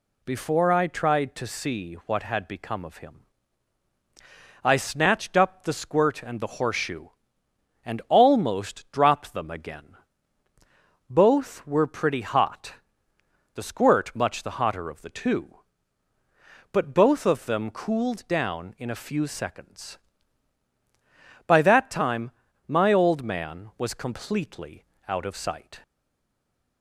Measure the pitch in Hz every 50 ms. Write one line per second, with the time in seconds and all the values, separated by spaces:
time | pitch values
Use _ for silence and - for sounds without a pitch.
0 | _ _ _ _ _ - 131 123 - - 156 165 175 175 180 175 180 170 - -
1 | - 156 151 147 143 127 _ - 127 113 - - - 143 127 107 90 85 82 82
2 | _ - 110 104 - - 117 107 92 - 101 90 - - 113 98 87 80 - -
3 | - 76 73 85 _ _ _ _ _ _ _ _ _ _ _ _ _ _ _ _
4 | _ _ _ - - - - - - - - - - 127 135 131 - - - 143
5 | 156 175 220 - - - - 180 190 185 _ _ _ 165 147 - - _ - 156
6 | 151 151 - - - 120 120 110 113 104 - - 131 117 104 - - - 90 78
7 | 76 - _ _ _ _ _ _ _ _ _ _ _ _ _ _ _ 120 117 110
8 | - _ 156 202 240 269 285 233 170 120 98 95 101 - - - - _ - 139
9 | 143 147 143 - - - - 98 82 78 82 85 80 82 78 76 73 76 _ -
10 | _ _ _ _ _ _ _ _ _ _ _ _ _ _ _ _ _ _ _ _
11 | _ _ 123 165 190 226 269 285 262 - - - - 147 143 151 156 139 - -
12 | - 151 139 127 107 - - 135 107 - - _ - - - _ _ _ _ _
13 | _ _ _ _ _ _ _ _ _ _ _ - 107 - - - 247 262 165 104
14 | - - - 113 120 107 - - - 107 - - 123 113 98 92 85 80 76 -
15 | - 85 _ - - 247 220 113 71 - - _ _ _ _ _ _ _ _ _
16 | _ _ _ _ _ _ _ _ _ - - - _ _ - 196 156 143 127 175
17 | 202 262 294 - - 202 151 - - - 113 107 110 110 - - - - 220 226
18 | 240 254 233 - - - 175 160 131 98 87 82 85 95 - _ 123 120 117 -
19 | - - 147 147 151 143 - - 110 87 _ - 69 _ _ - - - - _
20 | _ _ _ _ _ _ _ _ _ _ _ _ _ _ _ _ _ _ _ _
21 | _ _ _ _ _ - - - _ - 170 160 151 185 226 262 262 _ - 170
22 | 160 127 117 117 113 120 _ _ _ _ _ _ _ - 143 165 190 214 208 190
23 | 175 175 170 143 127 110 98 85 82 78 78 87 104 107 _ - 123 113 - -
24 | - 127 113 - - - 208 214 165 - - - 80 76 82 92 _ _ _ _
25 | _ - 98 92 85 98 - - - 98 78 76 _ _ - - - _ _ _
26 | _ _ _ _ _ _ _ _ _ _ _ _ _ _ _ _